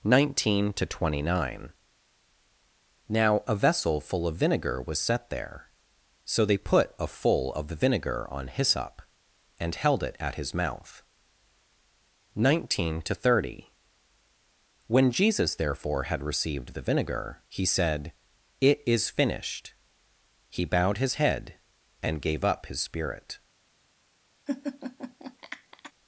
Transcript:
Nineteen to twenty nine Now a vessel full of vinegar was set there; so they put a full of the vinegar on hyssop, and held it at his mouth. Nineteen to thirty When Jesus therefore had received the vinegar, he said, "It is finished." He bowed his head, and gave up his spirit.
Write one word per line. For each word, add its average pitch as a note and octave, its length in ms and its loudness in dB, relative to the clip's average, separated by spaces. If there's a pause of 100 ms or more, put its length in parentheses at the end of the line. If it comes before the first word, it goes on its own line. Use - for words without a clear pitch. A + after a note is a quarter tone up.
Nineteen G#2 680 4
to - 140 0
twenty D#2+ 520 0
nine A#1+ 340 -4 (1300)
Now G#2+ 380 2
a A2+ 100 2
vessel G2+ 460 2
full E2+ 260 -2
of D#2+ 80 -2
vinegar E2 460 0
was D#2 180 -4
set - 300 -2
there; - 400 -8 (560)
so - 180 2
they G2+ 140 4
put - 400 2
a D#2 80 -2
full D2 480 0
of D2+ 140 -4
the D#2+ 80 -6
vinegar C#2 560 0
on C2+ 160 -6
hyssop, - 560 -2 (560)
and E2+ 160 -2
held C#3 260 2
it C2+ 180 -4
at C#2+ 160 -4
his D2 200 -4
mouth. D2 480 -4 (1300)
Nineteen G2+ 680 0
to - 100 -4
thirty G#2 640 0 (1120)
When B2+ 240 6
Jesus F#3+ 440 2
therefore D2 480 -2
had C#2+ 200 -4
received D2 500 -4
the C2+ 140 -6
vinegar, C#2+ 600 -4
he F#2+ 160 -2
said, D2+ 480 0 (480)
"It C3+ 240 4
is A#2 240 2
finished." - 640 -4 (720)
He - 160 -4
bowed F2+ 320 2
his B2+ 200 -2
head, C2+ 400 -2 (460)
and D#2 200 -2
gave D#2 240 0
up - 220 -2
his C#2 120 -6
spirit. - 600 -6 (2750)